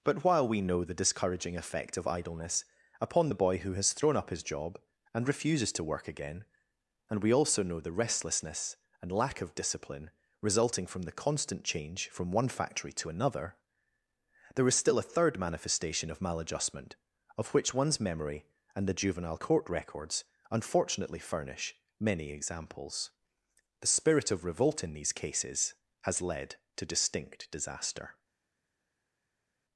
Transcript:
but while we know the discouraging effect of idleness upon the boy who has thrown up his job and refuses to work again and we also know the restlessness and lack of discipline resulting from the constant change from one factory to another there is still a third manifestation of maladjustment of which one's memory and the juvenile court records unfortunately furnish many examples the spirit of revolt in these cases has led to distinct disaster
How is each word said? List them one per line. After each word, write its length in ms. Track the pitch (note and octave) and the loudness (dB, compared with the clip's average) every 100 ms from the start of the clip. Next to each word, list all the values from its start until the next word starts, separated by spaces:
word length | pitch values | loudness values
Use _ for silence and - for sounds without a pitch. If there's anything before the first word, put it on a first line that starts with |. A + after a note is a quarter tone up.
but 200 | - C#3 | 2 4
while 240 | F3+ E3+ B2 | 4 6 6
we 140 | G#2+ | 2
know 220 | F#2 F2+ | 4 2
the 120 | F2 | 0
discouraging 600 | F2 F#2+ - F#2 F2+ F2 | 0 0 2 0 0 -4
effect 400 | F2 - D#2 - | -6 -4 -4 -4
of 120 | - - | -4 -2
idleness 580 | F2 E2+ E2 E2+ - - _ _ - | -2 -4 -6 -4 -4 -4 _ _ -6
upon 300 | A#2+ E3+ D#3+ | 2 2 2
the 80 | |
boy 220 | G#2 F#2 F#2 | 4 4 4
who 160 | F#2+ | 0
has 200 | F#2 G2 | 0 0
thrown 220 | - D3+ | 4 4
up 140 | B2 - | 4 0
his 140 | E2+ | -8
job 360 | - C#2+ D#2+ G2 _ _ _ | -4 -6 -6 -10 _ _ _
and 140 | A2+ B2 | -2 0
refuses 460 | - D3 D#3 G#2+ | 0 2 2 2
to 100 | - | -2
work 240 | D#2 D2 - | -4 -4 -6
again 380 | D#2 D2 E2+ - _ _ _ _ _ _ | -8 -8 -10 -14 _ _ _ _ _ _
and 120 | G#2+ | 0
we 120 | G#2+ | 4
also 300 | B2 D3+ - | 4 4 2
know 180 | F#2 E2+ | 0 -4
the 100 | E2+ | -4
restlessness 840 | F2 A2+ - - - D#2 D#2+ - - _ _ | -2 0 0 -2 -4 -4 -6 -8 -10 _ _
and 100 | F2 | -2
lack 300 | F#2+ C3 - | 0 0 -2
of 140 | F2+ | -6
discipline 560 | - F#2+ F#2 - C#2+ D#2+ _ _ _ | -4 -4 -4 -8 -12 -12 _ _ _
resulting 460 | G#2 G2+ A#2+ - F2+ | 2 4 4 2 -4
from 160 | F#2 | -6
the 80 | E2 | -8
constant 540 | - C#3+ D3 - F#2+ | -2 0 0 -2 -4
change 440 | - D#2+ D2+ F#2 - | -4 -4 -6 -6 -8
from 220 | - F2 | -4 0
one 160 | G2 B2+ | 2 2
factory 460 | - E2 - D2+ | 0 -4 -4 -6
to 160 | - E2 | -6 -6
another 480 | E2 C3 C2 E2 - _ _ _ _ _ _ _ _ - | 0 0 0 -8 -10 _ _ _ _ _ _ _ _ -6
there 120 | - B2+ | 4 4
is 80 | |
still 240 | - - B2 | 6 6 4
a 100 | - | 2
third 280 | - E3+ G#2 | 4 4 4
manifestation 720 | F2 E2 - - E2 D#2 D#2+ | -2 -2 -2 -2 0 -2 -4
of 120 | D2+ | -4
maladjustment 720 | F#2+ E2 E2 D2 - C#2+ C2 - _ _ _ - | -2 -2 -4 -2 -2 -4 -14 -20 _ _ _ -6
of 160 | G#2+ | 2
which 200 | D3 - | 2 4
one's 260 | B2+ D3 D3 | 2 2 2
memory 460 | G2+ D#2+ D2+ D2 _ _ _ | 0 0 -4 -6 _ _ _
and 120 | G2 G2 | -2 -2
the 60 | |
juvenile 440 | F#2 G2 F2 F2 | 2 0 0 -4
court 320 | D#2+ - D#3+ - | -6 2 2 2
records 560 | E2+ - D2 D2+ - - _ _ | -4 -4 -12 -6 -8 -8 _ _
unfortunately 680 | A2+ - - - - - - | -4 2 2 2 -2 -4 -6
furnish 560 | - E2 C#2 - - - _ _ | -4 -4 -4 -8 -10 -10 _ _
many 320 | A2 F2+ D2+ | 0 0 -4
examples 800 | D2 - E2+ D#2+ - C#2+ - - _ _ _ _ _ _ _ | -8 -8 -8 -10 -10 -8 -8 -8 _ _ _ _ _ _ _
the 60 | - | 2
spirit 440 | - - D#3 - | 4 6 6 4
of 140 | F#2 | 0
revolt 380 | E2+ E2 C#3+ D3 | -2 2 2 2
in 100 | E2+ | -6
these 200 | D2+ D2 | -4 -4
cases 600 | - D2+ - B1+ C#2 - - _ _ | -2 -4 -4 -4 -2 -2 -4 _ _
has 200 | - F#2 | -2 0
led 360 | F2+ D2+ C2+ - _ - | -2 -4 -6 -12 _ -10
to 80 | |
distinct 680 | D#2+ E2+ - F2 C2+ - - | -2 0 0 -2 -8 -14 -10
disaster 680 | D#2 C#2+ C2+ - - - - _ _ _ _ _ _ _ _ _ _ _ _ _ _ _ | -6 -6 -4 -6 -6 -12 -16 _ _ _ _ _ _ _ _ _ _ _ _ _ _ _